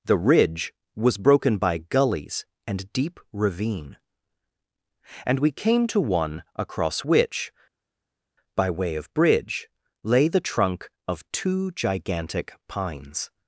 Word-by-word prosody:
The - - +5
ridge 80 0 +4 0.2
was 115 +1 +2
broken 135 +1 +5
by 90 -3 +1
gullies 85 - 0 0.2
and 95 0 -6
deep 150 +7 -2
ravine; 100 -6 -3 1.3
and 130 +2 +2
we 150 +2 +3
came 230 - +2
to 225 - +1
one 80 - -1
across - - -2
which, - - +2 1.0
by 95 -1 +2
way 85 -2 -2
of 75 - -7
bridge, - - +3 0.3
lay 125 +8 +5
the 185 +2 +2
trunk 90 - -1 0.2
of - - -4
two 190 0 -1
gigantic 95 - -3
pines. 75 -7 -6
100 Hz, 120 wpm, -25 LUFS, 85-135 Hz, 1.3 s, The